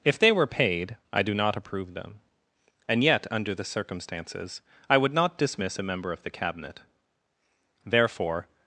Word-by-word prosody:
If 145 -2 +4
they 220 0 +9
were 180 -9 +3
paid, 105 -3 0 0.2
I 100 - +3
do 105 +1 -2
not 105 0 +1
approve 95 -2 -8
them; 105 +3 -13 0.7
and 115 +2 +3
yet, 155 +2 +5
under 105 -2 -3
the - - -8
circumstances, 90 -5 -8 0.3
I 135 - +8
would 135 +1 +2
not 170 +2 +2
dismiss 135 -11 -2
a - - -3
member 90 -2 -5
of 80 - -10
the - - -8
cabinet - - -7 1.1
therefore. 105 -8 +2
105 Hz, 165 wpm, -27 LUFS, 95-135 Hz, 1.1 s, they